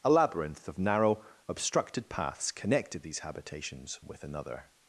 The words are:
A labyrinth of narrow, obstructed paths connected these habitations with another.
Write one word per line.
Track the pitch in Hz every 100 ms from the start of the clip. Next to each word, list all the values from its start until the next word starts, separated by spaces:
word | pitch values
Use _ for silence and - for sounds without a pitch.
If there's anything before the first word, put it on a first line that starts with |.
A | 135
labyrinth | 160 156 85 76 78 -
of | 90
narrow, | 98 107 110 107 - - -
obstructed | 87 - 165 - - 113
paths | - 76 - -
connected | - 98 135 - 85
these | 78 76
habitations | 78 73 - 76 - 67 65 -
with | 76 76
another. | 73 73 67 60 - _